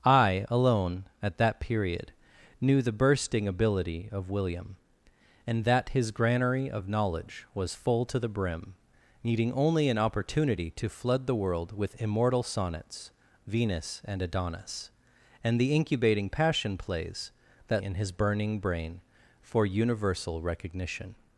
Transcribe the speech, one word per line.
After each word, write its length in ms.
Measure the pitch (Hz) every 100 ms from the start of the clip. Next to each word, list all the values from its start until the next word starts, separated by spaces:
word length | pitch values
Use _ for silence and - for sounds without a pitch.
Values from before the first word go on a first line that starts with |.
I, 420 | 127 131 107 92 107
alone 540 | 120 127 110 90 92 95 _
at 160 | 104 -
that 220 | 113 -
period, 520 | - 113 95 85 - _ _ - - -
knew 220 | 131 139
the 100 | 120
bursting 560 | 107 135 143 - 117 101
ability 600 | 92 110 98 87 82 107
of 180 | 98 92
William; 480 | 101 92 87 95 95 _ _ _ _ _ _
and 180 | - 117
that 240 | 110 127 -
his 200 | 135 113
granary 640 | 104 117 123 127 131 135
of 180 | 107 95
knowledge 560 | 107 104 82 - - -
was 240 | 101 90 -
full 280 | - 117
to 140 | 120 131
the 100 | 113
brim, 440 | 104 92 82 98 - _ _ _ _
needing 300 | 117 113 113
only 360 | 123 151 160 143
an 100 | 110
opportunity 720 | 110 107 - 151 151 95 82
to 180 | - 107
flood 380 | - 123 127 131
the 80 |
world 420 | 120 95 85 85 104
with 240 | 101 -
immortal 400 | 110 107 123 127
sonnets, 680 | - - 92 80 - - - _ _ _
Venus 560 | - 110 117 85 - -
and 200 | - 98
Adonis, 680 | 90 95 87 82 - - - _ _ _ _ -
and 180 | 117 117
the 100 | 131
incubating 580 | 151 160 127 117 104 98
passion 480 | - 160 - 107 95
plays 520 | - 85 85 - - _ _ _ -
that 160 | 110
in 140 | 98
his 160 | 95 98
burning 480 | 90 104 104 107 107
brain 420 | 95 85 80 90 _ _ _ _
for 240 | - 117
universal 800 | 104 98 117 113 104 90 - 80
recognition. 720 | 85 82 90 90 90 - 95 - _